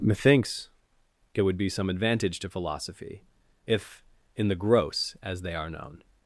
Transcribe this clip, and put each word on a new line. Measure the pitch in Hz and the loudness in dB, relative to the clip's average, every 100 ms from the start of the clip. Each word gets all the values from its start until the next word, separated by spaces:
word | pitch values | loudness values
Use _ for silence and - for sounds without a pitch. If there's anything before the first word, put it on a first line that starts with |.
Methinks | 107 104 131 139 - - - _ _ _ _ _ _ | 2 4 6 6 4 -6 -14 _ _ _ _ _ _
it | - | 0
would | 95 92 | 0 2
be | 98 | -2
some | - 95 | 0 -2
advantage | 90 113 113 98 85 | 0 0 0 0 -4
to | 92 | -8
philosophy, | 92 85 76 - - - 98 _ _ _ _ - | -6 -6 -6 -10 -14 -16 -16 _ _ _ _ -2
if | 110 - - _ _ _ | -2 -2 -20 _ _ _
in | - 104 | -2 0
the | 90 | 0
gross, | 104 117 76 - - - | 4 4 4 -4 -8 -8
as | - 90 | -8 -8
they | 90 | -6
are | 82 80 | -6 -8
known. | 78 71 165 _ _ | -10 -12 -16 _ _